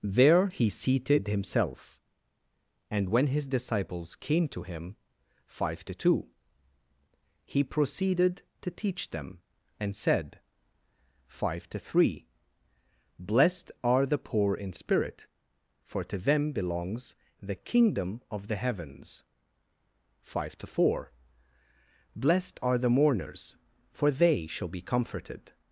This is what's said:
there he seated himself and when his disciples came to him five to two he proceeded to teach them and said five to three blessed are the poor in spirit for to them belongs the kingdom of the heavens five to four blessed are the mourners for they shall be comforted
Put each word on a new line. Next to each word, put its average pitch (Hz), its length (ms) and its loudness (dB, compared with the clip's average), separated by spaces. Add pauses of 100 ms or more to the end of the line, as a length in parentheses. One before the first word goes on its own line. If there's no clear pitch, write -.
there 139 440 6
he 120 240 0
seated 131 580 2
himself 101 720 -2 (880)
and 101 200 0
when 127 180 4
his 139 200 -2
disciples 98 680 -2
came 160 320 0
to 85 160 -6
him 87 320 -8 (500)
five 82 400 -6
to 95 80 -8
two - 340 0 (1160)
he 143 200 0
proceeded 180 800 0 (200)
to - 80 -6
teach - 400 -6
them 71 320 -10 (360)
and 101 160 -4
said 104 460 -2 (880)
five 85 420 -6
to 101 100 -6
three 135 480 0 (920)
blessed 113 540 2 (120)
are 127 220 4
the 139 140 -2
poor 101 340 0
in 92 180 -4
spirit - 540 -2 (560)
for - 220 -6
to 95 160 -4
them 147 320 2
belongs 90 640 -4 (260)
the 98 140 -4
kingdom 123 720 0
of 101 160 -6
the 107 100 -2
heavens 92 680 -6 (1000)
five - 380 -6
to - 80 -12
four 90 440 0 (1040)
blessed 156 460 0
are 127 160 2
the 120 120 2
mourners 127 680 2 (360)
for 147 200 2
they 135 340 2
shall - 220 -6
be 87 140 -6
comforted - 720 -4 (180)